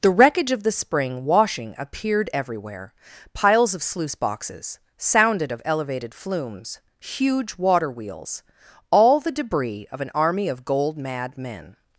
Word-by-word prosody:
The 200 - +6
wreckage 260 - +6
of 255 -5 -1
the 220 - +2
spring 130 -9 -3
washing 140 - +2
appeared 210 +10 -3
everywhere 105 -7 -7 0.4
piles 220 +1 +5
of 180 -6 -6
sluice 160 -6 -4
boxes, - - -6 0.2
sounded 215 - +3
of 120 -1 -7
elevated 140 -7 -3
flumes, 140 - -8 0.2
huge 265 -4 -2
water 180 -5 +2
wheels, 110 -6 -10 0.5
all 245 +7 +7
the 330 +2 -4
debris 125 - -4
of 130 - -10
an 140 -1 -6
army 170 +6 +1
of 125 -5 -5
gold 140 +4 -1
mad 130 -1 -7
men. 125 -5 -12
155 Hz, 145 wpm, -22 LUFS, 125-215 Hz, 0.5 s, all